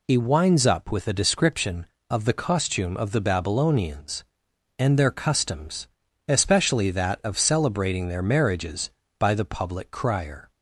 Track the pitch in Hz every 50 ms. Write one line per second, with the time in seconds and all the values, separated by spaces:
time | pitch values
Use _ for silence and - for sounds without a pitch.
0 | _ - 131 123 113 117 143 160 180 185 180 151 120 123 87 90 - - 107 98
1 | - - 98 98 101 - - - 160 160 - - - 101 87 87 87 _ _ _
2 | _ _ 127 117 107 120 113 - - - 175 165 - - - - 95 87 85 -
3 | 113 104 101 117 98 104 92 92 82 101 104 113 147 165 156 120 92 78 73 71
4 | - - - - - _ _ _ _ _ _ _ _ _ _ - 127 139 143 139
5 | 143 123 - - - 156 143 - - - 87 71 76 78 - - - _ _ _
6 | _ _ _ _ _ - 139 - - - 196 196 185 - 139 117 98 98 90 95
7 | 90 90 104 - - 107 98 - - - 151 160 156 131 101 101 95 95 92 92
8 | 90 90 87 90 92 101 131 156 151 107 92 85 - 80 76 - - - _ _
9 | _ _ _ _ 107 101 107 101 107 - - - 98 87 90 90 - _ - -
10 | - 123 107 92 82 73 71 71 - _ _ _